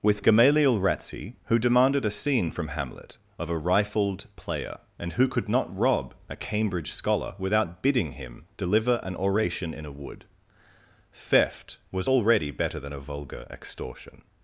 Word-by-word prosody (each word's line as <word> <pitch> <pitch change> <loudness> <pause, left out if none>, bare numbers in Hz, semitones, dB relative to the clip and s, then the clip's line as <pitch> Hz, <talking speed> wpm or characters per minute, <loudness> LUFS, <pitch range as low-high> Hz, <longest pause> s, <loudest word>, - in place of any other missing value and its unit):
With 105 -1 +2
Gamaliel 125 +3 +6
Ratsey, 100 +3 -2
who 115 - +3
demanded 125 +2 +4
a 105 - +1
scene 120 - +2
from - - -5
Hamlet - - -7 0.2
of 85 0 -5
a 85 - -1
rifled 100 +3 0
player, - - -5 0.2
and 85 0 -5
who 130 +2 +4
could 120 -4 -3
not 120 -4 0
rob 105 - +1 0.2
a - - -8
Cambridge 105 -6 -2
scholar - - 0
without 95 -2 0
bidding 125 - +1
him 65 -2 -11
deliver 110 +6 +2
an 95 -2 -6
oration 95 -4 0
in 75 0 -9
a - - -8
wood, 70 0 -11 0.9
theft - - +1
was 95 +7 -1
already 115 - +3
better 65 - -3
than 70 +1 -8
a 70 - -7
vulgar 70 0 -9
extortion. 65 - -9
100 Hz, 160 wpm, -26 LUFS, 85-120 Hz, 0.9 s, Gamaliel